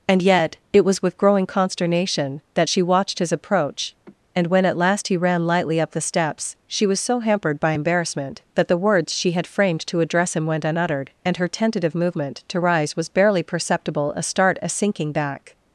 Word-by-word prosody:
And 190 -1 +4
yet 180 -4 +4 0.2
it 200 -2 +7
was 195 -1 +2
with 180 -1 -1
growing 200 -1 +4
consternation 175 -6 -1
that 170 -4 +3
she 190 - +3
watched 185 +3 +1
his 175 -1 -1
approach, 165 -2 -2 0.4
and 175 -1 +1
when 185 +1 +3
at 175 - +1
last 185 +4 +1
he 190 - +1
ran 175 -1 +1
lightly 170 -2 +1
up 155 - -2
the 165 - -5
steps, 155 -1 -2
she 210 - 0
was 195 -1 +1
so 245 -1 0
hampered 205 -10 0
by 160 0 +1
embarrassment 155 -3 -2
that 180 -2 +2
the 180 - +3
words 185 -4 +2
she 180 - 0
had 175 -1 -2
framed 185 -6 0
to 170 - -2
address 170 +2 +1
him 160 - -1
went 160 0 -2
unuttered, 155 -4 -2
and 180 0 -1
her 180 -1 0
tentative 205 -3 -1
movement 170 -7 -3
to 180 -3 -2
rise 170 -4 +1
was 165 -1 -4
barely 190 -2 +3
perceptible 165 -3 -2
a - - -5
start, 190 +2 +2
a 165 - -5
sinking 180 -5 -2
back. 145 -3 -5
175 Hz, 200 wpm, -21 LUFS, 160-190 Hz, 0.4 s, it